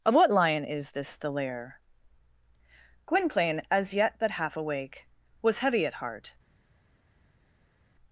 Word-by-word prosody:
Of 225 Hz, -, +4 dB
what 345 Hz, +2 st, +8 dB
lion 160 Hz, -6 st, +3 dB
is 145 Hz, -1 st, -6 dB
this 140 Hz, -1 st, 0 dB
the 150 Hz, -, -6 dB
lair? 130 Hz, -3 st, -7 dB, 1.3 s
Gwynplaine, 300 Hz, -, +1 dB
as 195 Hz, 0 st, +3 dB
yet 210 Hz, +2 st, +2 dB
but 220 Hz, -2 st, -1 dB
half 160 Hz, -6 st, -4 dB
awake, 140 Hz, -, -7 dB, 0.4 s
was 225 Hz, -1 st, +3 dB
heavy 255 Hz, -3 st, +2 dB
at -, -, -6 dB
heart. -, -, -9 dB
160 Hz, 125 wpm, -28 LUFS, 145-220 Hz, 1.3 s, what